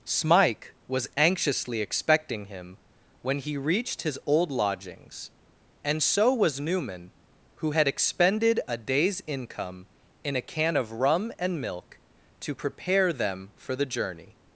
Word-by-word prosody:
Smike - - +3
was 130 -1 -2
anxiously 145 -7 +2
expecting 115 +1 +1
him 95 -2 -13 0.4
when 135 +3 -1
he 150 +1 -5
reached 165 - -1
his 155 -5 -3
old 155 +3 +2
lodgings, 100 -7 -4 0.5
and 150 +2 0
so 215 - +5
was 170 - +1
Newman, 110 - -4 0.4
who 155 - -2
had 155 -1 +3
expended 215 +10 +3
a 120 -2 -3
day's 145 - +1
income 100 -9 -7 0.4
in 140 -3 -3
a 130 - +1
can 160 +4 -1
of 120 -6 0
rum 150 - +1
and 180 -4 -2
milk 90 - -8 0.4
to - - -5
prepare 185 -1 +1
them 95 -6 -4
for 130 - -6
the 140 +2 0
journey. 95 - -6
140 Hz, 140 wpm, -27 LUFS, 115-170 Hz, 0.5 s, so